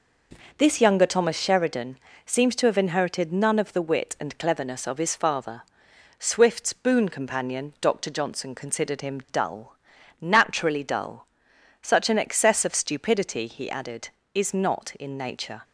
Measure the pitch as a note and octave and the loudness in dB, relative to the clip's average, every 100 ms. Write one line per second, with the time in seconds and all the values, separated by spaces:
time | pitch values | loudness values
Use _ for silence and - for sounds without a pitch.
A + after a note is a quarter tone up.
0 | _ _ _ - - - D4+ - A3+ F#3+ | _ _ _ -20 -20 2 2 6 6 6
1 | F3+ F#3 E3+ D#3 - F#3+ E3 B2 B2 C3 | 4 4 0 -2 2 2 2 -4 -8 -12
2 | - - - - B3 - A#3+ G3 F#3+ F3+ | -20 -20 -4 2 2 4 2 2 2 0
3 | F3+ - E3 F#3 A3 G#3+ G3 F3+ E3 D3+ | 0 -2 -2 2 2 2 0 -4 0 -2
4 | - - D3 - E3 D#3+ C3 B2+ - C3+ | -2 -8 -10 -4 -2 -2 -4 -6 -6 -4
5 | E3 - E3 C#3 A2+ A#2 - _ _ - | -4 0 0 0 -6 -14 -18 _ _ -20
6 | - _ - - A#3 - - - B3+ B3 | -20 _ -6 6 6 6 -8 -2 2 2
7 | G3 C#3+ C3 C3 B2+ C3 D3 _ D#3 - | 2 -4 -6 -4 -4 -6 -10 _ 0 0
8 | - D3+ C#3+ - C3+ B2 C#3+ - D3 C#3+ | -6 -4 -4 -6 -10 -12 -8 -4 -4 -4
9 | C#3 C3+ - D3+ F#2 G2 A#2+ _ _ - | -6 -8 -4 -2 -2 -6 -16 _ _ -20
10 | - _ E3 G#3+ - - E3 D3 C3+ A#2 | -20 _ 2 2 2 0 -2 -2 -2 -4
11 | G2+ A#2+ _ _ _ _ _ _ - F#3 | -4 -14 _ _ _ _ _ _ 2 2
12 | - A3 - - A3 G#3+ F3 - - D3 | 4 0 0 2 4 4 0 -2 -4 -4
13 | - A3 F#3 B2+ A2+ - C3 C3 B2 A#2 | 0 0 0 -6 -8 -8 -8 -8 -10 -12
14 | - _ _ G3 G3 F#3+ F#3+ A#2+ - - | -16 _ _ -4 -2 0 0 -2 -6 -12
15 | C#3 C3+ B2+ - - A2 - | -12 -8 -8 -8 -12 -12 -16